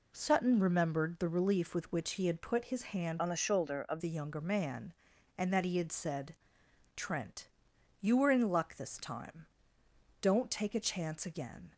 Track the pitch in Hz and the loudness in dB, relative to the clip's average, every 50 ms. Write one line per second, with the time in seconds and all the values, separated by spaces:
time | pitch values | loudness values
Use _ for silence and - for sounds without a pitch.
0 | _ _ - - - - 302 - - 254 247 214 190 185 175 175 170 165 151 160 | _ _ -12 -10 2 4 4 4 6 4 4 6 4 4 4 4 2 2 2 0
1 | 156 160 170 - 180 170 165 180 180 196 202 185 170 - - 175 - - - 170 | 0 0 0 -2 -2 0 2 2 2 4 2 2 0 0 -2 -4 -4 0 -4 -2
2 | 165 - - - 185 175 165 165 - - 233 240 240 - 254 247 - - - 185 | -2 -2 -4 0 0 0 0 -2 -2 -2 -2 -2 -2 -2 -6 -6 -6 -6 -4 -2
3 | 170 165 165 165 170 175 175 - - - 208 190 165 143 143 139 - - 160 165 | -2 -2 -2 -2 -2 -2 0 -2 0 2 2 2 2 0 -2 -6 -4 -4 -4 -4
4 | 170 170 160 156 147 151 147 151 151 175 208 208 175 139 123 117 113 170 - _ | -4 -4 -4 -4 -4 -4 -6 -6 -2 0 0 0 0 -2 -4 -6 -10 -12 -14 _
5 | _ _ _ _ _ _ _ - 180 185 196 190 175 180 175 180 170 160 - - | _ _ _ _ _ _ _ -4 -2 2 2 2 2 2 0 0 0 -2 -6 -6
6 | - 165 143 139 139 147 - _ _ _ _ _ _ _ _ _ _ _ _ - | -4 -4 -4 -4 -6 -8 -14 _ _ _ _ _ _ _ _ _ _ _ _ -10
7 | - - 180 143 110 - - - - _ _ _ _ _ _ _ _ _ _ _ | -6 -4 -4 -4 -4 -8 -12 -16 -18 _ _ _ _ _ _ _ _ _ _ _
8 | - 202 240 254 277 285 269 254 240 202 175 170 160 - - - 131 - - - | 2 4 4 6 6 6 6 4 4 4 2 2 0 0 -8 -10 -10 -10 -8 -10
9 | - - 123 117 - - - 165 156 _ _ _ _ _ _ _ _ _ _ _ | -8 -8 -8 -8 -8 -12 -14 -18 -20 _ _ _ _ _ _ _ _ _ _ _
10 | _ _ _ _ - 196 190 233 254 240 - - 214 202 - 226 - - - 185 | _ _ _ _ 4 4 4 4 2 0 -2 -2 -2 -2 -2 -2 -2 -2 -2 -2
11 | 165 156 156 - - 180 160 175 135 117 - - 180 156 - | -4 -4 -4 -6 -8 -8 -6 -6 -8 -8 -10 -14 -18 -18 -18